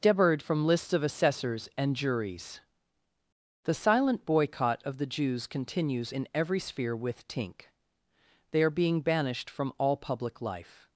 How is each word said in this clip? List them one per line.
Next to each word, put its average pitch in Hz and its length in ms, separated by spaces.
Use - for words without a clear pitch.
Debarred 185 400
from 151 240
Lists 170 280
of 160 100
Assessors 139 720
and 139 180
Juries. 113 640
The - 80
silent 247 520
boycott 143 600
of 139 120
the 143 80
Jews 127 400
continues 131 680
in 131 240
every 165 240
sphere; 117 360
with 120 320
tink - 420
they 156 100
are 160 80
being 165 320
banished 143 480
from 139 300
all 139 180
public 123 460
life. 92 420